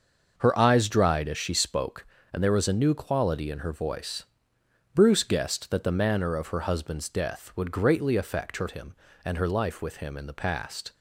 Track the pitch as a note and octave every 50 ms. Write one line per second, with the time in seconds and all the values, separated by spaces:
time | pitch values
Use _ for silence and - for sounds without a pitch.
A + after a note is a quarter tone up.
0 | _ _ _ _ _ _ _ _ - A#2+ - - A#2 A#2+ B2 B2 A2 G#2 - G#2+
1 | G2 E2+ D#2+ D2+ D2+ D2+ - - - - E2+ - - - - C#2 C2+ - _ -
2 | - - _ _ _ _ - F#2 F#2 G2+ G2+ G2+ F#2 - F#2+ G#2 C3+ D3+ D3+ D3+
3 | - - C#3 C3+ B2 F2+ D#2+ D2 D2+ D2+ D2+ D#2 D2+ E2 D2+ - E2 D2+ B1+ -
4 | - - - - - _ _ _ _ _ _ _ _ _ _ _ _ _ _ E3
5 | G3+ A#3 G#3+ - - - G#2+ D#2 C2+ - - - - - F#2+ F#2 - F#2 F2 F#2
6 | G2+ A2 G#2+ G2+ F2+ E2+ E2 D#2 D#2+ - - E2+ - - F2+ E2 D#2 - E2 D#2
7 | - - - G2 E2 - - - - - - - F2+ F2 - G2 F#2+ C3 E3 C#3+
8 | C#3 C#3 B2 G2 F#2 - - - - - - - F#2 F2 - F#2 - - - _
9 | _ _ - _ _ F#2 F2 E2 F#2 E2+ F2+ A2 A2 F2 - - E2 D#2 - -
10 | - D2 C#2+ C#2+ C#2+ C#2+ C#2+ - - F#2 E2 B1+ A1 - - - - - _ _